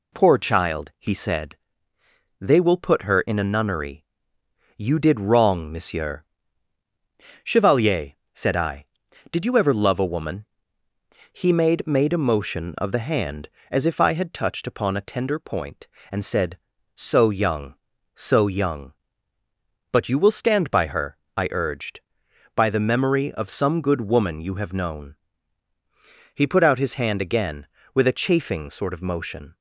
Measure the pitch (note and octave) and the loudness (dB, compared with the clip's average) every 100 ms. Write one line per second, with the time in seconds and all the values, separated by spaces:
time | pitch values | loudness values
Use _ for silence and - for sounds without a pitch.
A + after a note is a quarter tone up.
0 | _ - F#3+ C3+ - G2+ F2 D#2 D2+ _ | _ 4 6 6 4 0 2 -4 -10 _
1 | - G2 - D#2+ D2+ - _ _ _ _ | -4 -4 -2 -4 -4 -18 _ _ _ _
2 | _ _ _ _ G2 E3 F3 F3 - E3 | _ _ _ _ 2 4 4 0 0 0
3 | G2+ F#2+ - G#2 G2 G#2+ G#2+ E2+ C#2+ C#2+ | 2 0 2 -2 0 -2 -2 -4 -8 -12
4 | _ _ _ _ _ _ _ - G#2 D3+ | _ _ _ _ _ _ _ -8 -2 2
5 | D3+ B2+ G2 A#2 G#2+ F2+ D2+ D#2+ - E2 | 2 2 4 6 6 2 -4 -8 -6 -4
6 | D#2 C#2+ _ _ _ _ _ _ _ _ | -6 -8 _ _ _ _ _ _ _ _
7 | _ _ - - - - F#3+ C3+ G#2+ F2+ | _ _ -20 -18 0 4 6 4 4 0
8 | C#2+ _ _ - A2 F2 D#2 C#2 - _ | -4 _ _ -4 -2 0 -4 -6 -18 _
9 | _ _ _ E3+ G3+ B3 D3 A2+ G2+ F#2 | _ _ _ -4 0 2 2 4 2 2
10 | F#2 E2 D#2+ F#2+ - _ _ _ _ _ | -2 -2 -6 -8 -14 _ _ _ _ _
11 | _ _ _ - F3+ E3+ E3 E3 D#3 C#3 | _ _ _ -2 2 4 2 2 0 0
12 | D3 E3+ C3 G#2+ G2 - E2+ - G2+ A#2 | 2 2 2 0 0 -6 -6 -6 -4 -4
13 | A#2+ D3+ D2+ D2+ - _ _ A#2 D3+ - | -2 -4 -4 -8 -14 _ _ -2 0 0
14 | E3+ D#3+ F3 - G2 - - - G2+ G2 | 0 0 -6 -4 -4 -4 -10 -4 -2 -2
15 | - B2 C3 D3+ - G2 D2 - - _ | -6 -8 -6 -6 -6 -8 -8 -14 -20 _
16 | - G2+ - A2+ F2+ - _ _ _ - | -8 -6 -2 0 -2 -6 _ _ _ -8
17 | - C#3 A2+ F#2+ G2 D#2 C#2 _ _ _ | 0 4 4 2 -2 -2 -8 _ _ _
18 | _ - - B2 G#2 F#2+ F#2 D2+ C2+ _ | _ -10 2 4 4 0 -4 -4 -14 _
19 | _ _ _ _ _ _ _ _ _ B2 | _ _ _ _ _ _ _ _ _ -2
20 | - C3+ G3+ - A3+ G#3 E3+ G2 D#2 D#2+ | 0 2 2 2 0 0 2 0 0 -4
21 | C#2+ _ _ - F#2 F#2 E2 C#2+ - - | -6 _ _ -6 -4 -2 -4 -6 -12 -16
22 | _ _ _ _ _ - A2 G#2 G#2+ B2 | _ _ _ _ _ 0 2 2 0 0
23 | C3+ C3+ C#3+ - G2+ - C#3+ E3 C#3 C#3 | 2 0 -2 -6 -6 0 0 0 0 0
24 | G2+ A#2 F#2+ D#2 E2+ F#2+ G2 F#2+ F2 D2+ | 2 2 2 -4 -6 -6 -6 -4 -4 -6
25 | C#2+ D2 _ _ _ _ _ _ _ _ | -14 -20 _ _ _ _ _ _ _ _
26 | _ _ _ - C#3+ F3+ E3 B2+ C3+ - | _ _ _ -4 0 4 4 2 -2 -2
27 | A#2+ G2+ F#2 A2+ F#2 D2 D2 _ _ C3 | -2 -2 -2 -2 -2 -8 -14 _ _ 2
28 | B2 - - E3+ - E2+ D2 - F#2+ E2+ | 2 0 0 0 0 -6 -6 -6 -6 -4
29 | F2+ E2+ - D#2+ D2+ _ | -4 -4 -6 -12 -16 _